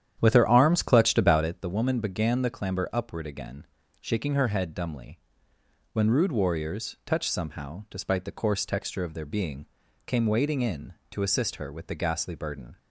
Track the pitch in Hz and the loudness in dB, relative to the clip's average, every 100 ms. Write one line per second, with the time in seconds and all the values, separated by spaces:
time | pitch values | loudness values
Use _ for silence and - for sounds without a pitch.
0 | _ - 113 120 110 123 147 175 - 120 | _ 2 6 6 8 6 6 2 6 6
1 | 113 - 90 78 80 87 90 98 127 127 | 6 4 4 4 2 -4 -4 -2 0 0
2 | 98 95 110 123 127 - 98 92 90 120 | -4 0 0 2 -2 -2 -2 0 0 -2
3 | - 85 76 69 58 69 - _ _ _ | -4 -8 -8 -8 -10 -12 -16 _ _ _
4 | - 113 143 143 123 101 87 90 85 71 | -4 -2 0 2 2 0 -2 -4 -6 -6
5 | 58 - _ _ _ _ _ _ _ 110 | -12 -18 _ _ _ _ _ _ _ 0
6 | 107 127 185 120 92 82 78 101 - - | 2 2 2 2 2 0 -2 -6 -8 -14
7 | - - - - 80 - 71 87 110 98 | -4 -2 -2 -4 -6 -6 -10 -10 -12 -10
8 | - 95 90 - 107 101 - 98 - - | -2 -2 -2 -2 -2 -2 -2 -4 -4 -6
9 | 87 80 76 104 85 69 - _ _ _ | -6 -6 -4 -2 -4 -6 -14 _ _ _
10 | - 120 113 110 143 143 120 73 65 - | -4 0 2 2 0 0 -2 -4 -10 -16
11 | _ - 98 - 117 - 71 76 - 82 | _ -4 0 0 -2 -4 -8 -8 -8 -2
12 | 85 80 - 82 78 69 60 - _ | 0 0 -4 -6 -6 -6 -12 -18 _